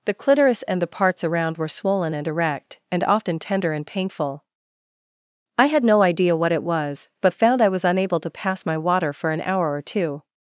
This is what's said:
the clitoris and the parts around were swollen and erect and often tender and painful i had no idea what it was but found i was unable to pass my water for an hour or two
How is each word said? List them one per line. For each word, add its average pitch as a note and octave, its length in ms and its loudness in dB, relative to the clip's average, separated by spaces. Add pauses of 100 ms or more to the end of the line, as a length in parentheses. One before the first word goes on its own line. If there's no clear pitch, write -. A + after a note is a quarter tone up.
the G3+ 100 -2
clitoris C#4 480 2
and F#3 180 -2
the F3 60 -2
parts - 360 0
around E3 340 -2
were D#3+ 100 -4
swollen F3+ 480 -2
and D3 120 -4
erect D#3 520 -2 (120)
and F3+ 120 0
often F#3+ 340 0
tender F#3 340 -2
and D3+ 140 -4
painful D#3 580 -6 (1160)
i C4 80 6
had D4+ 160 2
no G#3+ 180 6
idea F3 340 4
what E3 180 0
it C#3+ 100 -2
was D3+ 460 -4 (120)
but F#3 140 2
found A#3+ 260 2
i G#3 80 4
was F#3 160 -2
unable F#3 360 0
to E3 100 -8
pass - 340 -6
my D#3+ 140 -2
water E3 340 0
for - 160 -4
an D#3 120 -2
hour F3+ 300 -2
or D3 100 -4
two D3+ 420 -4 (220)